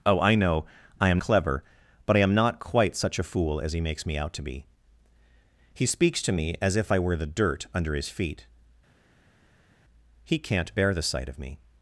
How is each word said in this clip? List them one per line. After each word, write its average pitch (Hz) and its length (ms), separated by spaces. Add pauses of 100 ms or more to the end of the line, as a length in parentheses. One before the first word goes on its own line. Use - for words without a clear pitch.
oh, 98 140
I 101 160
know 85 300 (340)
I 95 100
am 90 120
clever, 85 440 (420)
but 104 120
I 101 40
am 98 140
not 113 260
quite 113 360
such - 220
a 90 60
fool 78 360
as 78 120
he 82 80
makes 80 260
me 78 100
out 73 180
to - 80
be. 67 240 (1080)
He 127 120
speaks - 360
to - 100
me 82 280
as 98 160
if 110 140
I 98 80
were 90 180
the 78 100
dirt 80 480
under 80 200
his 71 140
feet. - 380 (1800)
He 165 140
can't 92 360
bear 98 200
the 82 80
sight 65 260
of 65 100
me. 67 200 (240)